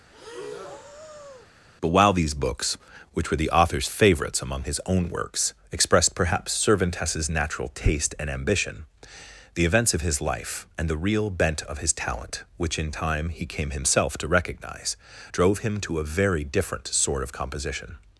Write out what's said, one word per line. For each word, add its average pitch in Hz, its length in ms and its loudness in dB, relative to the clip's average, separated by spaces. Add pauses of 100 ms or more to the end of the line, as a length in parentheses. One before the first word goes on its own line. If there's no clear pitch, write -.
(1800)
But 82 80 0
while 95 240 8
these 82 220 2
books, 65 440 -4 (360)
which 92 160 -2
were - 60 0
the 78 140 0
author's 80 380 4
favorites - 540 4
among 67 220 -6
his - 220 -4
own 92 240 2
works, - 440 -4 (180)
expressed - 420 4
perhaps - 380 0
Cervantes's 82 800 2
natural 73 400 -2
taste - 500 0
and 73 100 -4
ambition, - 560 -2 (680)
the 85 120 2
events 113 280 4
of 80 80 0
his 76 200 0
life - 460 -4 (100)
and 82 100 0
the 80 100 0
real 107 320 0
bent 85 340 0
of 71 160 -8
his 69 120 0
talent, - 520 -6 (140)
which 85 200 -2
in 78 140 -4
time 80 400 -2
he 80 160 -8
came 76 240 -4
himself 69 480 0
to - 100 -6
recognize, - 680 -2 (360)
drove 95 280 4
him 104 220 -2
to 80 180 -4
a 78 40 -2
very 82 400 2
different 69 440 -2
sort - 340 0
of 64 100 -6
composition. 69 680 -6 (220)